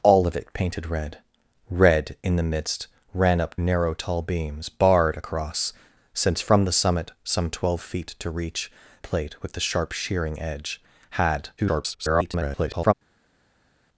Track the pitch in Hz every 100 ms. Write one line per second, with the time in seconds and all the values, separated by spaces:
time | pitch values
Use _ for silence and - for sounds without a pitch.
0 | 104 95 87 - - - 90 - 82 80
1 | 76 - _ _ _ _ _ 90 92 78
2 | 73 - 92 87 82 80 - - - _
3 | _ 90 92 87 82 - 87 87 85 80
4 | - 87 82 87 78 76 - _ 95 90
5 | 82 78 - 82 76 - - - _ _
6 | _ - 95 82 - 104 95 - 95 85
7 | 82 - - - 85 - 90 85 - 92
8 | 82 - 85 82 82 - - - - _
9 | - 87 76 - - - - 90 82 -
10 | - 95 80 78 82 73 73 - _ _
11 | _ - 85 73 - - 101 78 - -
12 | 78 82 87 87 73 69 80 - 85 101
13 | _ _ _ _ _ _ _ _ _